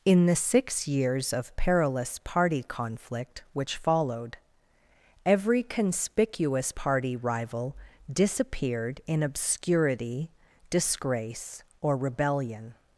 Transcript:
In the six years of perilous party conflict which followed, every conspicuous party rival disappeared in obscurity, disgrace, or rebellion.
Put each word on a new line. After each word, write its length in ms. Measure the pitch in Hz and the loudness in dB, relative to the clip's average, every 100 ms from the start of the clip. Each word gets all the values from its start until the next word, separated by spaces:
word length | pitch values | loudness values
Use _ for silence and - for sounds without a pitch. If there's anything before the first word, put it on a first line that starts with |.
In 220 | - 185 | 6 6
the 100 | 175 | 6
six 520 | 175 - 247 - - - | 4 4 2 2 -8 -2
years 440 | 139 127 131 131 | 0 0 0 -2
of 240 | 123 - | -4 -4
perilous 600 | - 180 180 147 127 123 - | 0 4 4 2 0 -6 -8
party 400 | - 175 175 147 120 | -4 2 2 0 -4
conflict 760 | - 117 113 - 120 127 - - | -8 -8 -8 -8 -8 -8 -14 -10
which 240 | 139 135 - | -6 -6 -2
followed, 600 | - 160 143 117 120 - _ _ _ _ _ _ _ _ 180 | 0 2 0 -4 -10 -14 _ _ _ _ _ _ _ _ 2
every 340 | 202 202 247 | 4 4 0
conspicuous 1080 | 240 - 202 - - - 220 - 151 131 - | 0 0 0 0 -2 0 0 2 0 0 -2
party 480 | - 143 135 127 123 | -4 0 0 0 -2
rival 580 | 120 117 117 117 127 - - _ - | -2 -2 -4 -6 -6 -10 -20 _ -6
disappeared 880 | 139 202 - 254 - 135 117 113 135 - | 2 2 2 -4 -2 -2 -2 -6 -8 -2
in 160 | 156 | 0
obscurity, 1080 | 147 139 - - - 170 151 123 120 123 160 _ _ _ - | 0 -2 -4 -4 2 4 4 0 -4 -6 -8 _ _ _ -2
disgrace, 920 | 175 - - 139 123 110 117 - - _ _ | 0 0 -2 -2 -2 -4 -10 -14 -16 _ _
or 160 | 151 139 | -2 0
rebellion. 760 | 135 123 143 143 127 110 113 117 _ | -2 0 0 0 -2 -8 -14 -18 _